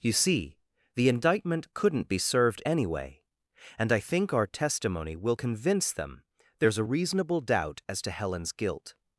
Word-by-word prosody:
You 115 - +2
see, 130 - +3 0.4
the 125 +2 +5
indictment 165 - +1
couldn't 205 - +1
be 95 - +1
served 120 +5 +3
anyway, 80 - -2 0.5
and 115 +1 -1
I 115 - +6
think 175 - -1
our 110 -4 +3
testimony 90 - -2
will 115 +7 0
convince 125 - 0
them 70 -5 -9 0.4
there's 110 -1 +4
a 110 - +1
reasonable 170 - 0
doubt 120 - -1
as - - -4
to - - -4
Helen's 90 -5 -4
guilt." - - -6
120 Hz, 155 wpm, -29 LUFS, -, 0.5 s, I